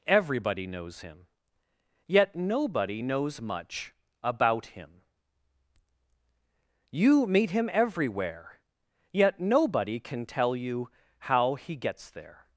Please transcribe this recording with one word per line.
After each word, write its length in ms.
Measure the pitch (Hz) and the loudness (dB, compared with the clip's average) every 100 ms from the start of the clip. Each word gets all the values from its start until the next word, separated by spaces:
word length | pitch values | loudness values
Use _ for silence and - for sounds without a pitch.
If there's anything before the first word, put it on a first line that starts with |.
| - | 4
Everybody 580 | 202 165 127 104 95 | 2 2 -2 0 -2
knows 360 | 92 92 85 85 | -6 -8 -10 -12
him, 260 | 87 80 92 _ _ _ _ _ _ _ - | -16 -16 -20 _ _ _ _ _ _ _ 2
yet 260 | 196 196 | 2 4
nobody 680 | 175 180 247 294 127 98 107 | 0 -2 0 0 -2 -2 -4
knows 420 | 127 135 143 139 | -2 -2 -2 -6
much 520 | 113 90 85 - - _ _ _ | -6 -6 -8 -12 -14 _ _ _
about 440 | 120 120 117 113 - | -6 2 2 2 -4
him. 360 | 98 78 87 _ _ _ _ _ _ _ _ _ _ _ _ _ _ _ _ _ _ _ | -18 -18 -20 _ _ _ _ _ _ _ _ _ _ _ _ _ _ _ _ _ _ _
You 360 | 151 233 294 226 | 2 6 6 6
meet 240 | 190 214 | 2 2
him 180 | 208 226 | 0 0
everywhere, 880 | 196 233 180 135 98 90 82 80 - _ _ _ _ _ | 0 0 0 -2 0 -4 -6 -18 -20 _ _ _ _ _
yet 280 | 190 196 - | 2 2 2
nobody 580 | 185 262 311 135 101 117 | 2 2 4 0 -2 -4
can 240 | - 123 | -6 -8
tell 300 | 117 - 123 | -6 0 0
you 360 | 127 123 123 120 _ _ _ | 0 -4 -6 -8 _ _ _
how 360 | - 127 123 135 | 0 2 2 -2
he 200 | - 147 | -10 -6
gets 340 | 117 - - | -6 -6 -14
there. 360 | 85 78 - _ | -16 -18 -20 _